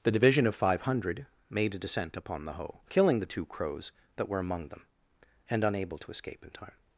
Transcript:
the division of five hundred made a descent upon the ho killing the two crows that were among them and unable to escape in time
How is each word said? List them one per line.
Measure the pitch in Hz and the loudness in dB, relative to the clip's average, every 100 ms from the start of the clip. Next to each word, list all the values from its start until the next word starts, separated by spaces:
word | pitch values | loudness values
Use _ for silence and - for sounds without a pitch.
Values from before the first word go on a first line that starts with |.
the | 117 | 4
division | 107 123 139 117 | 6 6 8 2
of | |
five | - 98 90 | 4 2 2
hundred | - 131 90 98 139 _ _ | 0 0 -2 -6 -10 _ _
made | 104 107 | -2 -2
a | 98 | -2
descent | 90 - 82 87 | -4 -4 -4 -8
upon | - 80 | -8 -8
the | 78 | -8
ho | 76 76 - _ | -8 -10 -12 _
killing | 185 190 120 | 4 4 4
the | |
two | 95 - | -2 -6
crows | 80 - 80 73 - _ _ | -8 -4 -4 -4 -10 _ _
that | - 98 | -8 -4
were | 98 | -2
among | 92 87 73 | -2 -4 -8
them | - _ _ _ _ _ _ - | -16 _ _ _ _ _ _ -4
and | 113 | 0
unable | 107 101 92 78 | 0 0 -6 -8
to | - | -10
escape | 87 - - | -10 -10 -14
in | - | -18
time | - - _ _ | -18 -18 _ _